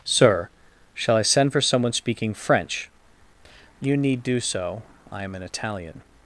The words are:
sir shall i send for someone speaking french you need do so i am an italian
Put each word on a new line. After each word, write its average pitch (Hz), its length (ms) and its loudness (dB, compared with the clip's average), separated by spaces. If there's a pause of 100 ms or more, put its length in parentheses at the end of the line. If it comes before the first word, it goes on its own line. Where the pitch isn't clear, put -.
sir 101 460 4 (440)
shall - 220 0
i 110 60 4
send 139 300 2
for 143 100 2
someone 120 320 0
speaking 110 400 -4
french - 560 -2 (880)
you 139 180 0
need 135 260 0
do 123 160 0
so 95 440 -6 (280)
i 98 120 -8
am 95 120 -10
an 92 80 -10
italian 92 580 -8 (240)